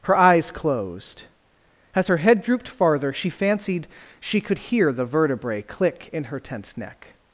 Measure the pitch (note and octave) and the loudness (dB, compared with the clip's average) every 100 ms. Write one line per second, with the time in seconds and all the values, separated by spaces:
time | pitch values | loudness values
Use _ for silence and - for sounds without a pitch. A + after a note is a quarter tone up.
0 | - F#3+ F3+ F3 - - D#3 B2+ G2 F2 | 2 4 6 6 0 -4 -2 -2 -4 -10
1 | - - - _ _ _ _ _ _ F#3+ | -14 -16 -20 _ _ _ _ _ _ -4
2 | F#3 E3+ F#3 A3+ A3+ B3 - - E3+ D3 | 0 2 4 4 2 -2 -4 2 2 4
3 | C#3 C3+ F3+ - G3 G#3 G3+ F3 D3+ - | -2 -4 -6 -2 -2 -2 -2 -6 -8 -20
4 | - - - G#3+ - F#3+ - A#3+ D#3+ B2 | -20 -14 -2 -2 0 -4 0 2 2 2
5 | B2 D3+ D#3 B2+ B2 G#2+ - - F3+ - | -2 0 0 0 -4 -6 -8 -2 -2 -2
6 | - D#3+ B2+ C3+ - A#2+ - - G2+ - | -10 -8 -8 -10 -10 -12 -12 -12 -12 -14
7 | - _ _ | -20 _ _